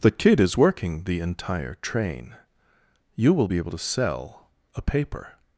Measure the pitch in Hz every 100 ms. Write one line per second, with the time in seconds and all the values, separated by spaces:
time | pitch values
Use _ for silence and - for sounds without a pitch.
0 | 110 - 208 185 92 - 165 - 90 80
1 | 90 87 85 87 - 90 65 - - 120
2 | 101 65 60 - _ _ _ _ _ _
3 | _ - 120 185 98 87 85 85 - -
4 | 113 64 65 - _ _ _ - - 143
5 | 143 - - _ _